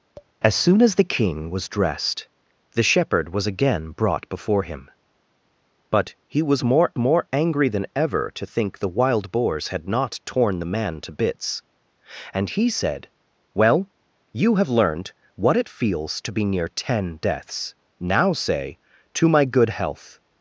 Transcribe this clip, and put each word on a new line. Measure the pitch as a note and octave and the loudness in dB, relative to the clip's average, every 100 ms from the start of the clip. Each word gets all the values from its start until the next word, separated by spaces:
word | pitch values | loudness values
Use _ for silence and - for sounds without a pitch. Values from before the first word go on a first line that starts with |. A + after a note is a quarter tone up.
| _ - _ _ | _ -20 _ _
As | A2 - | 0 2
soon | - G3+ | 4 6
as | A#3 F#3+ | 6 4
the | |
king | F#3 - G2+ D#2 D#2+ | 0 2 0 -2 -6
was | F#2 - | -6 -6
dressed | G#2 F2 D2 - - - _ _ _ _ | 0 0 0 -6 -6 -12 _ _ _ _
the | A#2 | 0
shepherd | A2+ F3+ F3 F2+ D#2 | 2 2 2 0 0
was | G2 G2+ | -4 -4
again | F#2+ C3+ F2+ D#2+ | 0 0 0 -4
brought | - G#2+ D#2+ - | -2 0 0 -4
before | F#2 - G2+ | -8 0 0
him; | F2 C#2 C#2 _ _ _ _ _ _ _ _ _ _ | -2 -10 -14 _ _ _ _ _ _ _ _ _ _
but | G#2+ - - _ | 0 0 -10 _
he | C#3+ | -2
was | D#3 C#3 | 2 2
more | A#2+ C#3 E3+ - | 4 2 2 0
more | A#2+ E3 - | 2 0 0
angry | C3+ E3+ C#3+ C3+ | -2 0 0 0
than | G2+ - | 0 -4
ever | C3+ D#3 F2 A1 | -2 -2 -2 -4
to | - | -8
think | G2 - G2+ - | -6 -4 -4 -4
the | G2 F#2 | -4 0
wild | B2+ A2+ F#2+ | 0 0 -2
boars | A#2 A#2 D#2 - | -2 -2 -2 -4
had | F#2 E2+ | -6 -4
not | A2+ C3+ - - | -4 -4 -8 -6
torn | B2+ A2+ F2+ | 0 0 0
the | E2+ | -2
man | G#2+ G2+ D#2+ | -4 -4 -6
to | - | -12
bits, | D#2 A2 - - - _ _ _ _ _ - - | -4 -4 -2 -10 -10 _ _ _ _ _ -18 -6
and | F#2+ G2 | -4 -2
he | - A#3 | 0 -2
said: | - E2+ C#2+ - _ _ _ _ | 0 -4 -4 -12 _ _ _ _
"Well, | F#2 A2 D3 G3 _ _ _ _ | 2 4 4 0 _ _ _ _
you | A2 G#3+ G3 | 0 2 2
have | E3 A#2 | 2 4
learned | F#2 D#2 - _ _ | 2 0 -8 _ _
what | - G#2+ G#3 | 0 0 2
it | A#3+ - | -2 -2
feels | A2+ D#2+ D#2 - | -2 -2 -4 -6
to | - | -6
be | G2+ | -2
near | G2+ F#2+ E2+ | 0 0 -2
ten | - - A#2 F#2 D#2+ | -6 -4 -2 -2 -2
deaths, | G#2 C#2+ - - - _ _ _ | -4 -4 -8 -10 -10 _ _ _
now | F2 G2+ F#3+ | 0 2 2
say | E3 - D2+ C#2 - _ _ _ | 0 -2 -2 -4 -12 _ _ _
'To | - E3 | 0 4
my | D3+ C#3 | 4 4
good | B2 A2+ | 4 2
health! | - E2+ C#2+ - - _ _ | 2 -6 -6 -18 -20 _ _